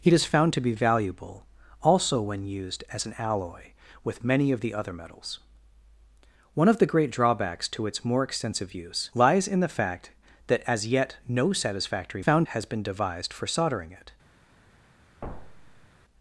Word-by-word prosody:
It 175 - +7
is 170 - +6
found 160 +1 +4
to - - 0
be 120 -2 0
valuable 110 -5 -1 0.4
also 160 -5 +5
when 100 -1 -5
used 95 -2 -7
as 105 - -4
an 110 0 -10
alloy 100 -7 -5 0.3
with - - -6
many 135 +3 +3
of 125 -5 -1
the 115 -3 -4
other 105 -2 -6
metals. 85 +1 -11 1.1
One 155 - +4
of 230 -1 +7
the 195 - +8
great 160 -4 +2
drawbacks 115 -8 +1
to 110 -2 -4
its 105 +4 -6
more 125 +2 +2
extensive 105 -7 -4
use 85 -2 -5
lies 175 - +6
in 190 -3 +1
the 175 - -1
fact 90 -7 -3 0.4
that - - +2
as 115 -3 0
yet 130 +3 0
no 125 +10 +1
satisfactory 100 - -3
found 150 - +4
has 115 -5 -5
been 110 -1 -6
devised 95 -3 -4
for - - -8
soldering 125 - -1
it. - - -22
115 Hz, 165 wpm, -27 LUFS, 100-140 Hz, 1.1 s, the